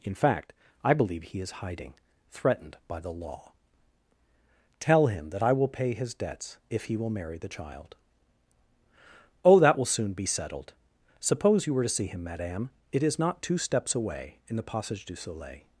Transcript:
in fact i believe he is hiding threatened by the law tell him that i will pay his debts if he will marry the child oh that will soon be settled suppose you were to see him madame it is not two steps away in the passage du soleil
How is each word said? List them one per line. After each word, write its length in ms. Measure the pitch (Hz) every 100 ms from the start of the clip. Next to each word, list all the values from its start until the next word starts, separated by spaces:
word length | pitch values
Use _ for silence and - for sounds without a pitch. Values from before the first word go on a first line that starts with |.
in 120 | -
fact 380 | 98 147 87 - _ _ _
i 100 | 127
believe 300 | 151 104 85
he 180 | 80 98
is 200 | 92 -
hiding 320 | 95 87 64 - _ _ _
threatened 480 | - 135 120 76 - _
by 120 | 82
the 140 | 90
law 400 | 85 82 67 - _ _ _ _ _ _ _ _ _ _ _ _ _
tell 260 | - 160
him 240 | 139 92 76
that 140 | 95
i 100 | 113
will 140 | 135 135
pay 260 | - 127
his 220 | 117 123
debts 420 | - 87 - - - _
if 140 | 110
he 120 | - 110
will 140 | 113
marry 260 | 104 80 82
the 180 | -
child 400 | - 76 67 - - _ _ _ _ _ _ _ _ _ _ - - _ _
oh 140 | 180 190
that 180 | 151 139
will 140 | 123
soon 220 | - 107
be 120 | 92
settled 480 | 98 - 76 71 - _ _ _ _ _
suppose 480 | - - 208 208 151
you 80 |
were 80 | 131
to 140 | 120 -
see 100 | 98
him 160 | 90
madame 480 | 85 85 87 90 123 _ _
it 120 | 139
is 160 | 151 143
not 240 | 165 175
two 160 | - 175
steps 340 | - 131 -
away 460 | 127 107 71 67 - _
in 80 |
the 80 | 113
passage 420 | - 110 - 101
du 100 | -
soleil 460 | 90 - 80 71 69 _ _